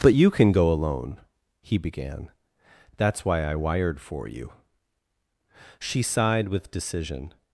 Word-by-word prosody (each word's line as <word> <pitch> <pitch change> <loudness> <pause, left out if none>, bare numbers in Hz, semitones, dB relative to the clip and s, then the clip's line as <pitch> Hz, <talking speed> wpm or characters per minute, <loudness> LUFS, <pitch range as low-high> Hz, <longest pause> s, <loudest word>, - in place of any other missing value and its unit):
"But - - +9
you 175 +8 +8
can 110 - +6
go 85 -4 +5
alone" 75 -5 -3 0.4
he - - -2
began. 70 +2 -7 0.7
"That's 105 -1 0
why 85 -4 +1
I 75 0 -3
wired 80 0 -2
for 65 - -10
you," - - -12 1.3
she 130 - -2
sighed 110 -2 +1
with 95 -1 -5
decision. 80 -4 -7
85 Hz, 135 wpm, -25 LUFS, 75-105 Hz, 1.3 s, But